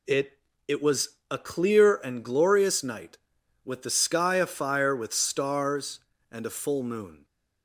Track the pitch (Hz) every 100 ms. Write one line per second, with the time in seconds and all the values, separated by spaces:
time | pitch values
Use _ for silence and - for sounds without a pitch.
0 | - 139 139 _ _ _ - 143 147 131
1 | - _ _ 135 - - 190 214 208 202
2 | 131 123 113 131 175 202 196 180 131 104
3 | 85 - _ _ _ _ - 127 123 -
4 | - 165 180 185 175 - 139 139 139 135
5 | 110 - - - 139 143 139 143 139 -
6 | _ _ _ 113 113 - - 143 123 113
7 | 95 76 71 _ _ _